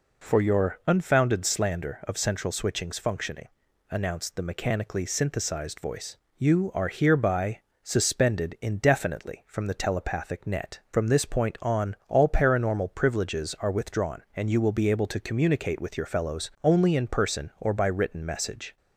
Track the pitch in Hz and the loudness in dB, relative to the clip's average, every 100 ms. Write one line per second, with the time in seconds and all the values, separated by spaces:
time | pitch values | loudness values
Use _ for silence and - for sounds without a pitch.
0 | _ _ - 113 104 101 95 - - 185 | _ _ 2 2 4 4 2 0 0 0
1 | - 135 123 104 92 - 104 87 76 - | 4 4 4 2 0 -2 -2 -2 -6 -8
2 | - - - 98 95 - 104 - 85 - | -8 -2 -2 -2 -4 -2 -4 -4 -8 -4
3 | 120 95 - 73 - _ _ _ _ 104 | -4 -4 -8 -10 -16 _ _ _ _ -2
4 | 95 85 - - 87 85 123 107 104 98 | -2 -4 -6 -6 -6 -4 -2 -2 -2 -4
5 | 87 - 143 127 - 78 78 - 73 57 | -4 -2 -2 -2 -4 -4 -6 -8 -8 -8
6 | - - _ _ 139 175 190 - 92 - | -12 -16 _ _ 2 4 2 -2 -2 2
7 | 147 151 110 92 98 110 _ _ - 120 | 4 4 4 2 -2 -6 _ _ -2 0
8 | - - 127 98 82 - 110 104 139 135 | 0 2 2 2 -4 -4 -4 2 4 4
9 | 90 - - - _ - 104 92 107 92 | 0 -6 -10 -14 _ -6 -4 -2 -2 -2
10 | - 82 - 87 - 95 - - _ 117 | -2 -6 -6 -8 -4 -6 -6 -14 _ 0
11 | 110 139 - 127 113 - 117 110 101 - | 2 2 2 -2 -2 -2 -2 0 -2 -6
12 | _ 123 147 - 139 123 117 107 92 - | _ 4 4 4 4 4 2 0 -2 0
13 | 139 117 98 80 78 - 104 98 - 110 | 0 2 -2 -4 -6 -4 -2 -2 -2 -2
14 | 90 57 _ - 107 113 110 110 107 107 | -2 -6 _ -4 0 2 2 2 2 2
15 | 104 101 - 113 165 151 - 80 87 - | 0 -4 -4 0 2 2 -2 -4 -4 -6
16 | 78 87 80 78 - _ 151 175 180 147 | -2 -2 -2 -4 -8 _ 4 6 4 2
17 | 123 - 98 - 76 _ 110 104 98 92 | 0 0 0 -2 -8 _ -2 0 0 2
18 | - 82 80 76 - - - _ _ | -2 -2 -6 -6 -6 -8 -16 _ _